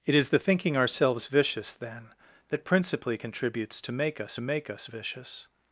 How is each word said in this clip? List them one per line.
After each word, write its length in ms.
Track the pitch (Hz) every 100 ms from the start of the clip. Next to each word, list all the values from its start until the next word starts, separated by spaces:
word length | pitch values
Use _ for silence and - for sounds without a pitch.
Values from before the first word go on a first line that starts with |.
It 100 | -
is 140 | 156 131
the 100 | 143
thinking 360 | - 185 180
ourselves 520 | 135 123 - 135 120 -
vicious 480 | 139 139 - 104
then, 320 | - 117 117 113 _ - _ _
that 160 | 151
principally 520 | - 185 180 131 127
contributes 640 | 113 117 - 123 117 107 -
to 100 | -
make 280 | 123 151 151
us 180 | 104 -
make 280 | 120 151 147
us 180 | 101 -
vicious. 640 | 113 104 127 123 - - _ _